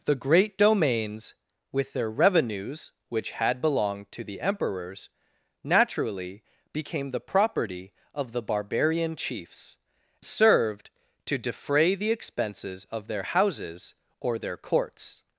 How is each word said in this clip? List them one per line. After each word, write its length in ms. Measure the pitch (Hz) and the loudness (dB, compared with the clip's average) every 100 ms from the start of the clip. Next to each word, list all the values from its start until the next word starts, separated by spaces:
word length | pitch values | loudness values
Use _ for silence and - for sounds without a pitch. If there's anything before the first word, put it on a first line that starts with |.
The 100 | - | 0
great 420 | 139 135 170 208 - | 0 4 4 4 4
domains, 760 | 208 214 147 117 107 107 - - _ _ _ | 4 6 4 2 -2 -6 -10 -14 _ _ _
with 220 | 135 131 | -2 -2
their 160 | 135 110 | -2 -2
revenues 840 | 113 175 180 120 101 104 151 - _ _ | 4 6 6 2 -4 -6 -8 -14 _ _
which 220 | 113 101 | -4 -4
had 300 | - 113 127 | 0 0 2
belonged 500 | 156 135 104 101 101 | 0 2 0 -2 -10
to 100 | - | -10
the 180 | 104 98 | -8 -4
emperors, 680 | 170 208 127 95 90 98 - _ _ _ _ _ | -4 -2 -2 -2 -6 -10 -16 _ _ _ _ _
naturally 800 | 139 185 233 - 123 95 92 98 _ _ _ | 0 2 2 0 -2 -4 -6 -10 _ _ _
became 380 | 147 147 156 139 | -8 -6 -6 -4
the 80 | 120 | -6
property 720 | - 190 220 156 107 92 95 _ _ | 0 2 2 0 -2 -4 -10 _ _
of 180 | 147 127 | -6 -4
the 100 | 120 | -4
barbarian 760 | 110 107 104 117 151 165 165 | -2 -2 0 0 2 2 -2
chiefs, 600 | 160 - 113 85 - - - _ _ _ _ | -4 -6 -6 -8 -12 -12 -14 _ _ _ _
served 680 | - - 220 160 113 101 - _ _ _ | -4 4 6 6 2 -4 -16 _ _ _
to 140 | - 135 | -4 -2
defray 560 | 120 - - 143 165 | -2 -6 0 2 4
the 160 | 190 214 | 2 -2
expenses 760 | 220 - - 107 101 98 92 - | -2 -4 -2 -2 -2 -8 -8 -8
of 160 | 113 107 | -10 -6
their 160 | 107 | -6
houses 720 | 92 175 208 104 87 85 - _ _ _ | 0 2 2 0 -8 -8 -12 _ _ _
or 180 | 127 113 | -4 -2
their 180 | 98 90 | -4 -6
courts. 680 | - 160 110 - - - _ | 0 0 0 -8 -10 -10 _